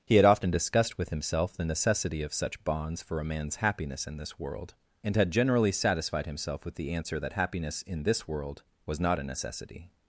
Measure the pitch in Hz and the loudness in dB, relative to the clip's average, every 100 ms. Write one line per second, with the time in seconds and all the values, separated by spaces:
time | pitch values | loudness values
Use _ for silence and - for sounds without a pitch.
0 | _ 107 101 104 92 85 - 113 113 - | _ 8 10 8 4 0 2 2 2 -2
1 | 87 78 - 80 90 - 82 80 113 104 | -4 -4 -2 0 0 -2 -4 0 0 0
2 | 85 78 73 - - - - 78 78 85 | -2 -4 -4 -4 -6 -4 -2 -2 -2 -6
3 | - 80 78 78 76 - 107 - 73 67 | -6 -4 -4 -4 -6 0 -2 0 -6 -6
4 | - 76 76 - 71 - - _ _ _ | -8 -10 -12 -8 -8 -8 -10 _ _ _
5 | 104 104 90 95 131 123 107 - 110 85 | 0 4 4 4 4 4 4 4 2 0
6 | - 78 76 76 - 73 87 - 76 85 | -2 -4 -4 -6 -6 -6 -8 -6 -4 -4
7 | 80 78 71 - 92 90 76 - - 85 | -4 -4 -4 -2 -2 -2 -4 -6 -8 -2
8 | 76 113 - 76 71 69 _ _ - 76 | 0 0 -2 -6 -6 -10 _ _ -8 0
9 | 87 87 69 65 57 - - - 85 _ | 0 0 -2 -8 -8 -10 -14 -16 -18 _